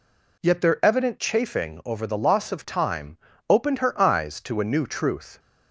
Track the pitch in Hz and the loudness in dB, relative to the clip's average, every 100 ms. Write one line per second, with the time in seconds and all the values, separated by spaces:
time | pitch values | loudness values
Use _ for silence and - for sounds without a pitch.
0 | _ _ _ _ 170 175 170 - 202 233 | _ _ _ _ 0 2 2 4 4 4
1 | 247 - - 220 247 - 80 78 - 107 | -2 -4 -2 -2 0 -4 -4 -8 -8 -6
2 | 107 107 131 208 - 170 - 180 143 80 | -4 0 2 2 0 -10 -6 -4 -2 -4
3 | 73 80 _ _ - 220 294 277 254 - | -8 -18 _ _ 2 2 2 -2 -2 2
4 | 185 90 78 - - 107 104 147 143 - | 4 4 -2 -10 -6 -2 0 0 -2 -2
5 | 147 82 - - _ _ _ | -2 -2 -10 -20 _ _ _